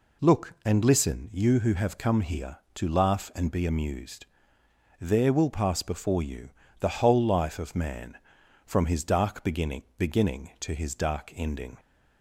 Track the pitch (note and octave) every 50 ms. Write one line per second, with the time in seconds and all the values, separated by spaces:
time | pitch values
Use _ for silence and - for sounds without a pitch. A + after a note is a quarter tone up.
0 | _ _ _ _ C#3+ D#3+ - - - - - _ _ A2 G#2+ G#2+ G#2 B2+ C#3 -
1 | - E2+ C2+ B1+ C#2+ G#2 G#2 F2 G#2 A#2+ B2+ B2 G#2 A#2 G#2 F2+ G#2+ F#2 - -
2 | - A#2 A2+ A2 F#2+ D2 D#2+ C#2 C2 C2 - - _ _ _ - F#2+ E2 D#2 F2+
3 | F#2+ F#2+ G2 F#2+ - - - - F2+ E2 - F2+ F2 E2 D#2+ D#2 D2+ D2 C#2 B1
4 | B1+ - - - - _ _ _ _ _ _ _ _ _ _ _ _ _ _ _
5 | F2 E2+ G#2 A2+ B2 C3+ C3 D3+ D#3+ C#3 - - G#2+ F#2+ F2 - - - F2 -
6 | - G2+ F#2+ F2+ D#2 C#2 B1+ A#1+ B1 C2+ _ _ - _ _ _ - F#2+ - -
7 | - A#2+ A#2+ A#2+ A#2+ A2+ G2 F2 D#2+ D#2 - - E2 - - F2+ E2 D2 C2 A#1+
8 | A#1+ A#1+ - - _ _ _ _ _ _ _ _ _ - - G2+ E2+ D#2+ F2+ D2+
9 | - - F#2 F2 G2+ G2+ - - _ G2 E2 F2 E2 D2+ C2+ C2+ - _ _ -
10 | G2 D#2 D2+ A2+ G#2+ E2+ C2 C2+ C#2 - - _ - - E2 C#2+ D#2 D2 - -
11 | E2+ D#2 D2+ C#2+ - - - - E2 D#2 D2 C2+ B1 B1 B1 - _ _ _ _
12 | _ _ _ _